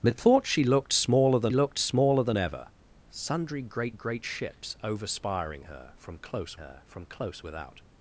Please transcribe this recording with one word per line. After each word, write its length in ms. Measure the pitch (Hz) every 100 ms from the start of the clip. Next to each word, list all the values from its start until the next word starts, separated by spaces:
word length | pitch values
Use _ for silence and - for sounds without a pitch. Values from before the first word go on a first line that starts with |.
Methought 440 | 170 - 233 262 -
she 160 | -
looked 300 | 127 135 -
smaller 440 | - - 127 135 127
than 160 | 110
looked 280 | 127 143 -
smaller 420 | - 123 139 139
than 160 | 120 107
ever, 320 | 87 65 60 - - - -
sundry 540 | - - 165 160 147
great 340 | 120 - 120
great 340 | 110 117 117
ships 540 | - - 123 - - -
overspiring 840 | 110 107 104 - 101 95 78 73 65
her 260 | 69 64 -
from 200 | - 82
close 400 | - 113 82 -
her 240 | 71 67 -
from 200 | 92 85
close 380 | - 107 -
without. 380 | 82 78 67 - - -